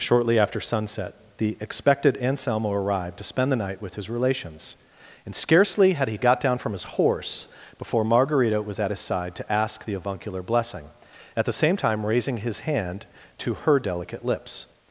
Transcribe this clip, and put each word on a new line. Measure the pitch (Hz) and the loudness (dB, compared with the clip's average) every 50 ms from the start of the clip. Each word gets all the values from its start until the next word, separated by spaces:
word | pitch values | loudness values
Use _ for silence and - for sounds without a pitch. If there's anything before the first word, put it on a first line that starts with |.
Shortly | - - 123 120 120 117 117 110 | 2 4 2 4 4 4 4 4
after | 104 - - 110 | 4 2 0 -8
sunset | - - 117 110 107 104 - - 92 98 - - - - _ | -4 -2 -2 -2 -2 -2 -4 -6 -6 -8 -10 -16 -20 -20 _
the | - 110 107 101 - | -2 0 0 0 -4
expected | 110 - - - - 139 139 - - 143 123 - | -8 -8 -8 0 2 2 2 6 4 2 2 4
Anselmo | 123 127 139 135 - 127 110 110 113 104 | -2 -2 -2 -2 -2 -2 -2 0 0 0
arrived | 101 101 98 101 101 95 90 87 90 | 0 0 0 0 0 0 -2 -6 -8
to | - - | -10 -12
spend | - - - 131 139 | -6 -2 0 0 2
the | 135 120 | 2 0
night | 101 95 98 95 104 | 0 -4 -6 -6 -8
with | 92 - | -8 -8
his | 107 95 98 | -8 -8 -6
relations, | 117 120 127 131 135 - - 85 78 78 - - - _ _ _ _ _ - - - - _ | -2 0 2 2 0 0 -4 -12 -14 -12 -14 -14 -14 _ _ _ _ _ -20 -20 -20 -16 _
and | 101 98 | -10 -8
scarcely | - - - 160 170 208 - - 214 196 190 180 | -8 2 4 6 6 6 4 4 4 4 4 4
had | 139 139 | 2 -2
he | 117 110 | -2 -2
got | 98 123 120 127 - | 2 4 4 4 4
down | - 131 123 | 2 0 0
from | 117 - 113 101 | 0 -2 -6 -6
his | 92 - | -6 -10
horse | - - - 175 135 101 80 - - - - - - - - - - - | -6 -2 2 2 2 2 0 -4 -8 -8 -8 -10 -14 -18 -20 -20 -20 -14
before | _ - - - 113 110 | _ -8 -2 0 0 2
Margarita | 110 117 120 135 147 151 139 123 113 107 107 104 | 4 4 4 4 4 2 2 4 4 2 0 -2
was | 104 98 - | -4 -4 -2
at | 104 95 | -2 -2
his | 101 - | -2 -4
side | - - 104 90 90 92 90 | -4 -2 -2 -2 -4 -6 -8
to | - - - 107 | -10 -4 0 0
ask | 107 110 107 - - - | 0 0 0 -4 -8 -6
the | - 101 | -6 -6
avuncular | 92 85 101 98 92 - 104 92 92 | -4 -4 -6 -6 -6 -6 -6 -6 -6
blessing, | 90 95 113 120 113 - - 85 73 76 - _ - - - - - - - | -4 0 0 0 0 -2 -10 -12 -14 -14 -20 _ -20 -20 -20 -20 -20 -6 -4
at | 113 110 | -2 -2
the | - 110 | -2 0
same | - - 156 185 | 2 2 2 2
time | 127 - 120 110 107 107 | 2 2 0 0 0 0
raising | 107 110 123 110 143 127 | 2 2 2 2 0 -4
his | 107 104 120 104 - | -2 -4 -4 -6 -4
hand | - 160 151 117 92 87 90 101 - - - - - - _ | -4 -2 -2 0 -2 -2 -6 -8 -12 -16 -20 -20 -20 -20 _
to | - - 127 107 | -6 -4 -4 -4
her | - - 156 147 135 | 0 2 2 2 4
delicate | 113 101 87 87 85 - - - - | 2 -2 -4 -4 -6 -8 -10 -6 -2
lips. | 123 113 87 - - - - - _ _ _ _ _ | -2 -2 -2 -4 -12 -12 -12 -14 _ _ _ _ _